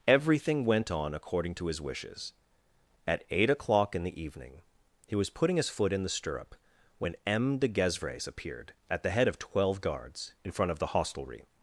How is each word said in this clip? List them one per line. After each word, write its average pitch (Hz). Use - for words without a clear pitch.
Everything 147
went 110
on 76
according 85
to 90
his 80
wishes. -
At 82
eight 104
o'clock 104
in 87
the 90
evening, 71
he -
was 101
putting 175
his 151
foot 98
in 98
the 92
stirrup, -
when 87
M. 123
de 135
Gesvres 90
appeared, -
at 87
the 95
head 117
of 101
twelve 98
guards, -
in 92
front 90
of 78
the 78
hostelry. 67